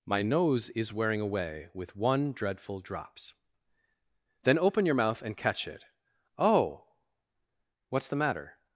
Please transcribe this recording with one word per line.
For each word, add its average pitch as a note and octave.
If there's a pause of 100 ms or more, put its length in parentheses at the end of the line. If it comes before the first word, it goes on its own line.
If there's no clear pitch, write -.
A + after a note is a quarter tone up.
"My G2+
nose C3
is A2+
wearing G#2+
away F2+
with F#2
one C3
dreadful G2
drops." - (1080)
"Then C3
open F#3+
your D#3
mouth A2+
and G#2+
catch -
it. D#2 (520)
Oh!" D3 (1000)
"What's C3
the -
matter?" B2 (180)